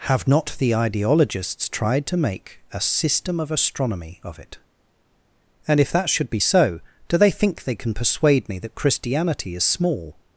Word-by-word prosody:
Have 130 -2 -2
not 145 +3 0
the 125 -4 -1
ideologists 110 - -1
tried 130 +7 -3
to 180 - -2
make 125 - -6
a - - -9
system 165 +3 +4
of 160 -1 -6
astronomy 95 - -1
of - - -14
it? - - -20 1.1
And 150 -1 +1
if 145 - +1
that 175 +1 -2
should 155 0 -1
be 110 - -5
so, 110 - +3 0.3
do 170 - 0
they 205 0 +4
think 200 +3 -3
they 125 - -5
can 110 0 -7
persuade 135 +3 +3
me 95 -3 -9
that 115 +2 -14
Christianity 140 - -2
is 90 - +2
small? 110 - +1
135 Hz, 175 wpm, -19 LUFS, 105-155 Hz, 1.1 s, system